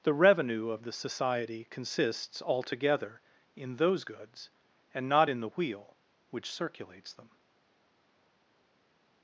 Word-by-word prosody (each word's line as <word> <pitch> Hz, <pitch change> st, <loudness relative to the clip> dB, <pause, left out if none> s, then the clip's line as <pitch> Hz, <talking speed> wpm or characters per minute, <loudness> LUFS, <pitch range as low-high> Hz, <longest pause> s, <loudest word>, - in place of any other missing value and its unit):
The 155 Hz, -, +4 dB
revenue 125 Hz, -, +6 dB
of 110 Hz, 0 st, -6 dB
the 120 Hz, -, -8 dB
society 115 Hz, -2 st, -3 dB
consists 120 Hz, -3 st, -3 dB
altogether 135 Hz, +3 st, -1 dB, 0.3 s
in 130 Hz, -2 st, -10 dB
those 170 Hz, +5 st, +3 dB
goods, -, -, -14 dB, 0.4 s
and 130 Hz, 0 st, -4 dB
not 150 Hz, +1 st, +7 dB
in 130 Hz, -4 st, -1 dB
the 110 Hz, -2 st, -6 dB
wheel 100 Hz, -, -5 dB, 0.3 s
which -, -, -7 dB
circulates -, -, -9 dB
them. -, -, -23 dB
130 Hz, 115 wpm, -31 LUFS, 115-145 Hz, 0.4 s, not